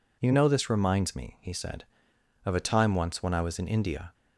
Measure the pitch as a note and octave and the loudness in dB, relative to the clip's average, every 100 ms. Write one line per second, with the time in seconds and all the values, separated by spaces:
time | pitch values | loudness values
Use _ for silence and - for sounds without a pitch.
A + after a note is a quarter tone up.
0 | _ _ B2+ C3+ D3 C#3 - G#2+ G2 G2 | _ _ 2 4 4 2 0 2 2 2
1 | F#2 - - - - F2+ - - - _ | 0 -4 -12 -12 -12 -10 -10 -12 -16 _
2 | _ _ _ _ - F2+ - A2 A2 F#2+ | _ _ _ _ -2 -2 0 2 2 2
3 | E2+ - F#2 F2 E2+ E2 F2 A2 F#2+ C#2 | -2 -4 -2 -2 -2 -4 -2 -2 -2 -6
4 | F2 _ _ | -10 _ _